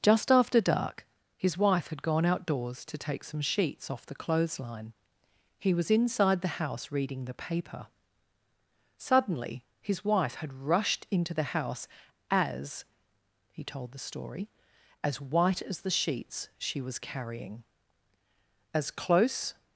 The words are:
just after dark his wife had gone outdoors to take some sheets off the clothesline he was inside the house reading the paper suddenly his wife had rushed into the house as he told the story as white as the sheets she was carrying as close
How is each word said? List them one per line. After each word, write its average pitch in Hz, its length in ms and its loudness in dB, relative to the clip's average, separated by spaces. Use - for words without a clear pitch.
just 220 300 6
after 254 300 6
dark - 440 0
his 170 200 0
wife 190 300 4
had 143 160 -8
gone 160 220 2
outdoors 139 600 0
to - 120 -10
take - 260 -6
some 151 180 -6
sheets - 480 -2
off - 160 -6
the - 100 -10
clothesline 120 760 -2
he 190 160 2
was 170 180 2
inside 208 500 4
the - 180 -4
house 139 320 -4
reading 135 340 -2
the 123 80 -8
paper - 540 -6
suddenly 196 680 0
his - 240 -4
wife 196 300 2
had 139 180 -8
rushed 151 560 0
into 175 240 0
the 151 180 -2
house 127 360 -2
as 143 560 -2
he 151 120 -12
told 127 280 -8
the 131 80 -14
story 127 500 -8
as 143 160 0
white 170 440 2
as - 180 -8
the 190 80 -4
sheets - 680 -4
she - 240 -4
was 127 180 -6
carrying 117 640 -8
as 151 180 0
close - 640 2